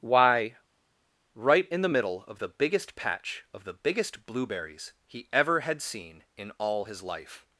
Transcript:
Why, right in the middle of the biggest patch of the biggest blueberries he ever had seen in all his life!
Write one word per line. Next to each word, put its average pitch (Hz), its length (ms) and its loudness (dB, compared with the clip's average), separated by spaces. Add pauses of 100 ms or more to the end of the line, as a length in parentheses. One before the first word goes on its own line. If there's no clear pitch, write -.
Why, 120 560 6 (760)
right 143 320 4
in 175 140 -2
the 180 140 0
middle 98 340 0
of 104 140 -12
the 98 100 -4
biggest 156 480 -2
patch - 560 -6
of 98 100 -16
the 110 100 -10
biggest - 540 -4
blueberries 98 640 -8 (160)
he - 240 -16
ever 151 300 4
had 156 200 -4
seen 82 440 -12 (100)
in 104 240 -12
all 107 260 -2
his 98 200 -10
life! 82 440 -12 (140)